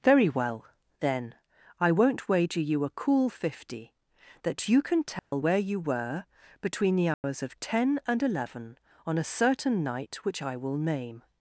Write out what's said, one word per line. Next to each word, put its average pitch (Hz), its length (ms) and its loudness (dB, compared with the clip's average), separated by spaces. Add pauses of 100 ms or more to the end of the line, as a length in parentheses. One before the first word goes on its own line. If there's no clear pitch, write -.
"'Very 262 260 6
well, 120 360 -2 (340)
then, 127 360 -2 (440)
I 170 120 4
won't 226 360 2
wager 175 320 2
you 147 240 0
a 143 60 -2
cool 269 400 0
fifty, - 640 -8 (500)
that - 240 -4
you 254 140 6
can 330 220 0
tell - 360 -6
where 160 200 2
you 202 220 -2
were 135 460 -4 (360)
between 190 340 0
the 175 140 4
hours 139 320 -4
of - 180 -8
ten 262 460 0
and 240 160 0
eleven 123 560 -4 (280)
on 160 120 -2
a 165 60 0
certain 247 600 0
night 131 400 -6
which 190 180 -4
I 135 140 -4
will 135 220 -4
name. 131 460 -4 (180)